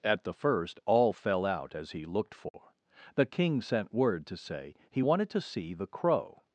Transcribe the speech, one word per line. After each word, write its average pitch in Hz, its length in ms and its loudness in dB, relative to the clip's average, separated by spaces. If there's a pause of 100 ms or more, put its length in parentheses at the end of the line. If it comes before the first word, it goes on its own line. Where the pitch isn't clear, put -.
At 107 200 2
the 90 100 -4
first 98 520 -2
all 113 280 6
fell 95 340 0
out 82 300 -4
as 78 160 -8
he 78 140 -8
looked 90 280 -2
for. - 400 -16 (420)
The 139 100 4
King 160 360 0
sent 107 320 -2
word 107 340 2
to 90 100 -10
say 73 360 -10 (160)
he 135 120 0
wanted 165 340 2
to 190 100 -2
see 120 320 -8
the 190 140 -6
Crow. - 540 -2 (120)